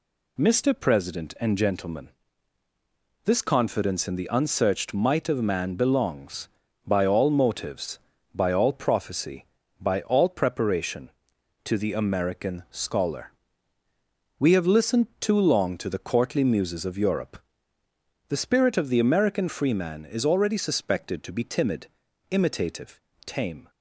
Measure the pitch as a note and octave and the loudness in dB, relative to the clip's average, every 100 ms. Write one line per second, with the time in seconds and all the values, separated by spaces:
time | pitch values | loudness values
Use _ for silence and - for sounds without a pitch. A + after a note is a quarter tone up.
0 | _ _ _ - F3 A#3 C#4+ - - A2 | _ _ _ 0 2 2 0 0 2 2
1 | F2 E2+ D#2 - A2+ G2 G#2 F#2 E2+ D#2+ | 2 -6 -8 -4 -2 2 0 0 -8 -10
2 | C2 _ _ _ _ _ _ _ _ _ | -12 _ _ _ _ _ _ _ _ _
3 | _ _ - A#3+ - C3+ A2+ A2 G2 F#2 | _ _ -2 -2 2 2 2 0 0 -2
4 | - F2+ F2+ A#2+ D3 - A2 F#2+ - G2+ | -4 -4 -2 -2 -2 0 0 0 -4 -2
5 | A#2+ D#3 E3 C#3 G#2+ F#2+ F2+ F#2 C3 C3+ | 0 0 -2 -2 0 -2 -4 -2 0 2
6 | G2+ C#2+ C2+ - - _ _ _ - G2+ | 0 -4 -14 -16 -16 _ _ _ -2 2
7 | G2 G#2 C#3+ C#3+ B2+ G#2 D#2+ C2+ - - | 4 4 4 4 2 0 -8 -10 -14 -14
8 | _ _ _ F#2 F#2 F2+ A#2+ C#3+ - A2 | _ _ _ -2 0 2 0 0 0 0
9 | - F#2 - C2+ _ _ _ _ F#2+ F#2+ | -2 -10 -10 -12 _ _ _ _ -2 -2
10 | - B2+ F3+ - C3 - A2 F2+ - - | 2 2 2 2 -2 0 0 0 -4 -10
11 | B1+ _ _ _ _ _ - A2 G#2+ G2+ | -14 _ _ _ _ _ -4 -2 0 -2
12 | G#2 F#2+ F2+ F#2 G2 F2+ - - - G#2+ | -2 0 -2 -4 -8 -8 -12 -12 -4 -2
13 | F2 C#2 - _ _ _ _ _ _ _ | -2 -4 -12 _ _ _ _ _ _ _
14 | _ _ _ _ D3 F#3 F3 G#3+ - A#3+ | _ _ _ _ 4 4 6 2 4 2
15 | A3+ _ - G#3 F#3 A2 F2+ F2+ F#2+ F#2 | 0 _ 0 4 6 4 2 -2 -4 -6
16 | - A#2+ B2 D3 C3 A2 F2 E2+ F#2 F#2 | 0 2 2 2 2 2 0 -4 -6 -2
17 | G2+ D2+ B1 - _ _ _ _ _ _ | 0 0 -6 -16 _ _ _ _ _ _
18 | _ _ _ C#3+ - B3+ B3+ F#3+ C#3+ A#2+ | _ _ _ -6 0 2 4 2 2 2
19 | A#2 E3+ G#3 G3+ F#3 - C#3+ G#2 E2 D#2 | 4 2 2 -2 -6 -2 -2 -2 -4 -8
20 | D2+ A2+ C#3 F#3 G3+ G#3 - - - - | -10 -4 0 0 0 -2 -4 -6 -4 -4
21 | - E2+ - F#2+ A2+ - C3 D#2 - _ | -4 -8 -6 -6 -4 -2 -2 -4 -10 _
22 | _ _ _ F#3+ F3 - F2 - - - | _ _ _ 0 0 0 -4 -6 -16 -20
23 | _ _ - - G2+ D2 - _ | _ _ -10 -6 -6 -8 -16 _